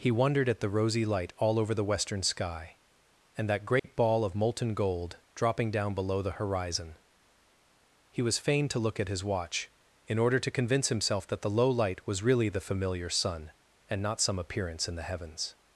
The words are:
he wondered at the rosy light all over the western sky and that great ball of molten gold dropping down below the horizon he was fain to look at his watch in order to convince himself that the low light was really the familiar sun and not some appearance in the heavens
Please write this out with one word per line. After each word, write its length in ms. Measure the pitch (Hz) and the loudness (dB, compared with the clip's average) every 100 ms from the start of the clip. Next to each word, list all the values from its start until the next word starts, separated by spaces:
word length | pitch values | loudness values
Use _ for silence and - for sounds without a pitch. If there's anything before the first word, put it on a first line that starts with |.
he 80 | 127 | 2
wondered 400 | 113 135 143 127 | 4 4 4 2
at 120 | 110 | 2
the 80 | 107 | 0
rosy 360 | 107 110 113 | 2 2 2
light 260 | 107 101 90 - | 0 0 -2 0
all 220 | 110 113 | 2 4
over 160 | 107 | 2
the 140 | 110 104 | 0 0
western 340 | 101 - 101 | 0 0 -2
sky 540 | 90 - 90 82 82 - _ _ _ _ _ - | -2 -2 -4 -6 -14 -20 _ _ _ _ _ -6
and 100 | 107 | 0
that 200 | 104 104 | 0 2
great 280 | 127 - | 0 0
ball 300 | - 117 113 | 0 2 4
of 80 | 104 | 0
molten 400 | 98 110 - 120 | 0 0 0 -4
gold 460 | 107 101 87 87 - _ | 0 0 0 -6 -12 _
dropping 340 | - 117 113 113 | 0 0 2 0
down 240 | 104 101 | 0 0
below 300 | 98 95 95 | -2 0 0
the 160 | 95 - | -2 -2
horizon 580 | 104 95 90 85 82 80 _ _ _ _ _ _ _ _ _ _ _ | -2 -2 -2 -6 -6 -16 _ _ _ _ _ _ _ _ _ _ _
he 140 | - | -2
was 160 | 117 - | 0 0
fain 280 | - 143 143 | 2 2 2
to 100 | 123 | 0
look 200 | 110 - | 0 0
at 100 | 98 | -4
his 140 | 95 | -2
watch 460 | 101 95 87 - - _ _ _ - | -2 -2 -2 -6 -8 _ _ _ -4
in 100 | 113 | 2
order 220 | 120 127 | 2 2
to 180 | 123 - | 0 -2
convince 320 | 117 135 - | 0 2 2
himself 380 | 113 - 101 - | 0 0 -2 -2
that 160 | 104 | -4
the 80 | 107 | 0
low 180 | 104 131 | 4 4
light 380 | 120 104 92 - | 4 0 -2 -4
was 160 | 98 | 0
really 260 | 110 127 110 | 4 4 2
the 180 | 95 - | 0 -2
familiar 440 | 95 95 90 87 | -2 0 -2 -2
sun 400 | - 98 82 78 - _ _ _ | -2 -2 -4 -12 -18 _ _ _
and 100 | 101 | -2
not 180 | 104 113 | -2 0
some 200 | - 95 | 0 0
appearance 500 | 87 - 90 82 - | -2 -4 -4 -4 -6
in 60 | |
the 100 | 85 | -4
heavens 480 | 80 90 82 78 - - _ | -6 -6 -8 -8 -10 -10 _